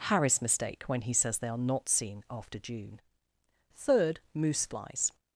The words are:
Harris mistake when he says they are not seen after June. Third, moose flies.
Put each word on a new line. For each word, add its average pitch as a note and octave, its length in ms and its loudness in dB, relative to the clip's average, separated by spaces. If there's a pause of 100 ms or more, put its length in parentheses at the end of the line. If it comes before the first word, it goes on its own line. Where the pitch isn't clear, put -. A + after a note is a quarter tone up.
Harris D#3 360 4
mistake - 460 -2
when B2+ 140 -2
he A#2+ 120 -4
says A#2 240 2
they A#2+ 100 -4
are A#2 100 -4
not B2+ 300 0
seen G#2 420 -2
after A2+ 280 -10
June. G#2 420 -10 (760)
Third, F#3 420 2 (140)
moose D#3 320 0
flies. - 460 -4 (240)